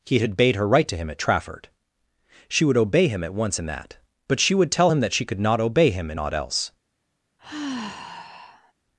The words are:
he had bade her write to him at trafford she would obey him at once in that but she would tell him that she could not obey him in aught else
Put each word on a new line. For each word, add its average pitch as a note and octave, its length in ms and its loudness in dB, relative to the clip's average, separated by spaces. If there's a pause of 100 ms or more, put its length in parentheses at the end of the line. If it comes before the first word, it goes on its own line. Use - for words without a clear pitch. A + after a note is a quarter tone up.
he B2+ 140 2
had G#2+ 160 -2
bade B2 200 4
her G2+ 120 -2
write C#3 220 4
to F#2 80 -6
him D#2+ 120 -6
at D2+ 80 -10
trafford - 520 -2 (800)
she - 160 0
would C3 120 4
obey C3 300 4
him G2+ 160 -4
at E2 100 -8
once G#2 260 -4
in E2 80 -6
that C#2+ 320 -10 (300)
but C3+ 120 0
she - 140 2
would F#3 180 2
tell F3 200 4
him D#3 100 2
that G#2+ 120 0
she - 120 -2
could F#2+ 160 -6
not A2 200 2
obey A#2 300 4
him F2 200 -6
in D2+ 100 -6
aught D2 160 -4
else C2+ 360 -4 (2250)